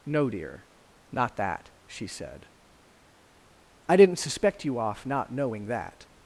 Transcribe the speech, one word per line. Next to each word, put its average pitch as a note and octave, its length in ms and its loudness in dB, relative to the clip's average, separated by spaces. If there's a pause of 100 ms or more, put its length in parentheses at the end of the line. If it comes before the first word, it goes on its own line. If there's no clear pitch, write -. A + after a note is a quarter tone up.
"No, D3 240 0
dear, F2 380 -8 (460)
not A#2+ 260 -2
that," G2 340 -4 (160)
she - 220 -12
said. - 380 -14 (1400)
"I F3 80 6
didn't F#3 220 10
suspect - 480 -2
you C3 140 -2
off G#2+ 260 -4
not C3 260 -4
knowing A#2 360 -4
that. G#2 400 -8 (200)